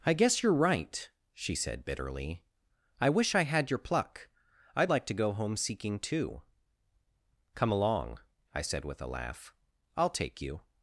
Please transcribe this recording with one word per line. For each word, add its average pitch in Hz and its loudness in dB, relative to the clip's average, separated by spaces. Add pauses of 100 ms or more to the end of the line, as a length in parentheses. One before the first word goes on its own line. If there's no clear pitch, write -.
"I 170 4
guess 226 4
you're 220 6
right," 147 2 (240)
she - -6
said 64 -4
bitterly. 67 -6 (560)
"I 131 4
wish 220 2
I 185 4
had 147 0
your 123 0
pluck. - -2 (460)
I'd 175 2
like 147 2
to - -4
go 104 2
home 107 -2
seeking 104 -4
too." - -4 (1120)
"Come 113 2
along," 98 0 (340)
I 76 -2
said 71 -4
with 69 -8
a 64 -8
laugh. 62 -8 (440)
"I'll 170 2
take - -6
you." 71 -6 (220)